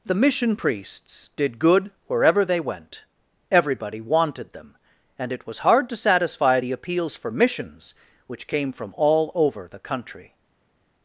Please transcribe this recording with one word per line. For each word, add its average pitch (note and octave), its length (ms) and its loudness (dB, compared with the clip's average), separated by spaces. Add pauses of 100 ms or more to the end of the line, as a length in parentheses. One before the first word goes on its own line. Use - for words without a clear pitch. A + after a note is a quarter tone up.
The F#3 120 -2
Mission A#3 400 2
Priests - 800 -4
did B2+ 240 -2
good F#3 320 4 (160)
wherever D3+ 360 4
they F3 160 0
went; G2 460 -8 (460)
everybody A#2 500 2
wanted C#3 480 0
them, D2+ 260 -18 (440)
and B2 120 -6
it B2 140 -8
was A#2 140 -10
hard A#3 300 4
to A#3 140 -4
satisfy D#3+ 560 2
the B2+ 140 -2
appeals E3+ 460 -4
for A2 160 -8
missions B2 640 -2 (340)
which - 180 -12
came C#3+ 240 -4
from G#2+ 260 -10
all D#3 380 2
over B2+ 320 0
the G2+ 140 -16
country. - 560 -10 (680)